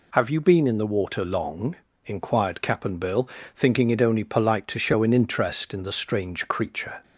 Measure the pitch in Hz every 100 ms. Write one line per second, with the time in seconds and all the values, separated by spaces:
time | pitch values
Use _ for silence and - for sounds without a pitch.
0 | _ - 117 156 151 170 139 107 107 104
1 | 92 - 90 92 76 80 117 - _ _
2 | - 101 - 117 98 85 - 117 - 87
3 | 90 101 131 - - - 135 117 120 117
4 | 117 110 104 117 110 110 - - - 110
5 | 110 123 113 - 92 - - 98 95 -
6 | - 113 92 87 - - 107 - - -
7 | _